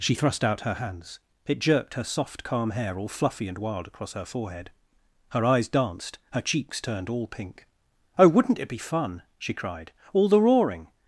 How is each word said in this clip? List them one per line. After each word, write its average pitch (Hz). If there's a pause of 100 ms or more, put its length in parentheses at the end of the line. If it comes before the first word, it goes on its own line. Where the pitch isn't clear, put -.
She 123
thrust 135
out 107
her 107
hands. 92 (260)
It 143
jerked 147
her 123
soft, -
calm 117
hair 104
all 104
fluffy -
and 92
wild 101
across -
her 95
forehead. 87 (600)
Her 113
eyes 123
danced! 113 (120)
Her 123
cheeks -
turned 98
all 120
pink! - (500)
"Oh 185
wouldn't 233
it 135
be 123
fun?" 110 (140)
she -
cried. 82 (220)
"All 196
the 208
roaring! 208 (180)